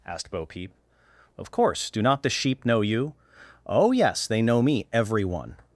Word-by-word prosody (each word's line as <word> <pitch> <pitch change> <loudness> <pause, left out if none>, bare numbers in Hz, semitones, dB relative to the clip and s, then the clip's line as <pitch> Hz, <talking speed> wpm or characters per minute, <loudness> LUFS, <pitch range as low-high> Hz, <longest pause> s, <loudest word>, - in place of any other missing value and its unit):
asked - - -10
Bo 80 - -7
Peep. 90 +3 -14 0.7
"Of - - -14
course; - - +1
do 110 - -4
not 135 +4 +2
the - - +1
sheep 130 -2 -1
know 115 -2 +3
you?" 115 +8 -1 0.5
"Oh, 215 +4 +4
yes; 255 - +2
they 110 0 0
know 120 +1 +3
me 140 +2 +1
every 110 -2 +1
one." 85 -10 -7
115 Hz, 190 wpm, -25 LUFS, 105-135 Hz, 0.7 s, Oh